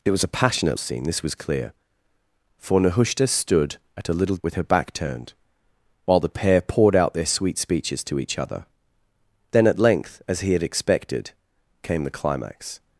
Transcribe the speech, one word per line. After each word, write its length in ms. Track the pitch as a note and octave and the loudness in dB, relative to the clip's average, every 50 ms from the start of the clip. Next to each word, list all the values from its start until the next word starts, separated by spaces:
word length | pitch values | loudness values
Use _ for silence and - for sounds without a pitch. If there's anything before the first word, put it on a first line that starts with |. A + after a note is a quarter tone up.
| _ | _
It 80 | G#2 | 0
was 120 | G2 F#2 - | 0 0 -2
a 160 | F2 - - | -4 0 0
passionate 400 | B2+ B2+ - - - D#2+ B1 - | 0 2 2 0 -2 -2 -2 -2
scene, 240 | - - - A#1+ C2 | -6 -8 -8 -4 -4
this 200 | D#2 E2+ - - | -4 -4 -4 -4
was 120 | D2+ - | -6 -8
clear, 380 | - - - D2 C2+ A#1+ G#1+ - _ _ _ _ _ _ _ _ _ _ _ _ _ _ _ _ | -6 -6 -4 -4 -4 -4 -8 -12 _ _ _ _ _ _ _ _ _ _ _ _ _ _ _ _
for 220 | _ - - F#2+ F#2+ | _ -2 2 4 4
Nehushta 480 | F#2 F2+ F2 A#2 A#2+ - - - C3 | 4 4 4 2 0 0 0 -2 -2
stood 500 | A#2+ - - - - F#2+ D#2+ D2 C#2+ - - _ _ _ | 0 0 -4 0 2 2 2 2 0 -4 -14 _ _ _
at 100 | - - | -10 -6
a 60 | - E2 | -4 -2
little 240 | E2+ F#2+ F#2 G2 F2 | 0 0 -2 -2 -4
with 120 | - E2 - | -4 -4 -4
her 100 | F#2 E2 | -4 0
back 300 | _ F#2 F2 - - _ | _ 2 2 2 -2 _
turned, 400 | - E2 D2 B1+ A#1+ A#1+ - _ _ _ _ _ _ _ _ _ _ _ _ _ _ _ | -8 -8 -8 -8 -10 -14 -16 _ _ _ _ _ _ _ _ _ _ _ _ _ _ _
while 140 | - F#2 F2+ | 2 4 4
the 100 | - E2+ | 2 0
pair 320 | _ - - G2 F#2 F2+ | _ 0 2 4 4 4
poured 340 | - - - - A2 G#2 G2 | 4 2 4 6 6 6 6
out 200 | F#2+ F2 - - | 4 2 2 0
their 100 | E2 E2 | -4 -4
sweet 320 | - - - G2 F#2 D#2+ | -4 -4 -2 -2 -4 -2
speeches 460 | - - - F2+ D#2+ - - C#2 C2+ - | -4 -2 -2 -2 -2 -2 -4 -8 -8 -6
to 160 | - D2 C#2 | -6 -4 -4
each 180 | C2 - - | -4 -4 -6
other. 280 | - C#2 - - G1+ - _ _ _ _ _ _ _ _ _ _ _ _ _ _ _ _ _ - | -6 -6 -6 -8 -12 -12 _ _ _ _ _ _ _ _ _ _ _ _ _ _ _ _ _ 4
Then 120 | A#2 A2+ | 4 6
at 140 | G#2+ - F2+ | 6 4 4
length, 420 | A2 A#2 G#2 D2+ - - - - - | 4 2 2 2 -2 -10 -18 -14 -6
as 140 | - F#2 - | -6 -6 -4
he 120 | G2 G2 F2+ | 0 0 0
had 80 | E2+ | 0
expected, 720 | E2 D#2+ - - - - F#2 - - - C2+ A#1+ - - _ _ _ _ _ _ _ _ _ _ | 0 -2 -4 -4 0 0 0 0 -2 -6 -8 -8 -8 -10 _ _ _ _ _ _ _ _ _ _
came 220 | - - F2 D#2+ D2 | -8 -4 -4 -4 -4
the 80 | C#2 | -6
climax. 720 | - - - D2 C#2+ C2 A1+ G1+ - _ - - - - _ _ _ | -6 -4 -4 -2 -2 -2 -6 -10 -14 _ -16 -16 -16 -16 _ _ _